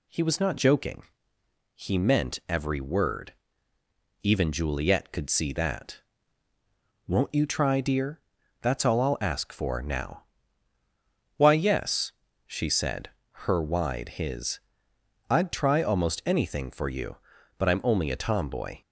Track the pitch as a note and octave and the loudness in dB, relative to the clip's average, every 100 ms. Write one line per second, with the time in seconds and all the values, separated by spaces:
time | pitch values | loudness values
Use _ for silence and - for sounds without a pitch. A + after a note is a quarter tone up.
0 | _ - D#3+ - F#3+ - C3 C#3+ - - | _ -2 -2 0 -2 4 4 4 0 -10
1 | - _ _ _ _ _ _ _ - F#2+ | -18 _ _ _ _ _ _ _ -2 2
2 | G2 C3 C2 - - E2+ D2 D2 C2+ F#2 | 4 2 0 -6 -4 -2 0 -4 -2 0
3 | D#2+ G1+ - _ _ _ _ _ _ _ | 0 -2 -12 _ _ _ _ _ _ _
4 | _ _ G2+ G2+ E2 D#2 D#2+ D2 D#2 F#2+ | _ _ 0 2 2 0 -2 0 2 0
5 | - - C#2+ - D2+ C#2 D#2+ A#1 - - | 0 -8 -4 -2 -2 -2 -4 -4 -12 -20
6 | _ _ _ _ _ _ _ _ _ _ | _ _ _ _ _ _ _ _ _ _
7 | - F#2+ C3+ D3 D3 - C#3 C3+ C3 C3 | -2 0 2 0 0 0 2 2 0 0
8 | C3+ D#3+ _ _ _ _ A#2+ C3+ C3 A2+ | -2 -8 _ _ _ _ -2 2 2 4
9 | C3+ C#3+ G2 C#2 - - C#2 B1 C#2 C2 | 2 0 -2 -4 -8 -6 -4 -2 -2 -4
10 | G1+ - _ _ _ _ _ _ _ _ | -6 -12 _ _ _ _ _ _ _ _
11 | _ _ _ _ D3 D#3 G3+ F#3 - - | _ _ _ _ 6 6 2 0 -2 -6
12 | - _ _ _ _ - D#2 - C2+ G1+ | -6 _ _ _ _ -6 -2 -2 -2 -4
13 | - _ _ - - F2 D#2 E2+ D#2 A#1+ | -10 _ _ -8 0 0 2 0 -2 -4
14 | A1+ - D#2 A#1+ A#1 - _ _ _ _ | -8 -6 -6 -4 -8 -10 _ _ _ _
15 | _ _ _ C3+ F3+ - C#3 D3 D#3+ F#2+ | _ _ _ 0 0 0 2 2 2 2
16 | E2+ - - F#3 G2 D2 C2 - C#2+ C2 | 2 0 0 0 0 -4 -6 -4 -4 -4
17 | A1 - _ - _ _ F#2 F#2 B2 G#2 | -8 -10 _ -20 _ _ 0 2 2 2
18 | D2+ B1+ - G#2 D2 C2 G1+ - _ | 0 -2 -2 -2 -2 -4 -8 -10 _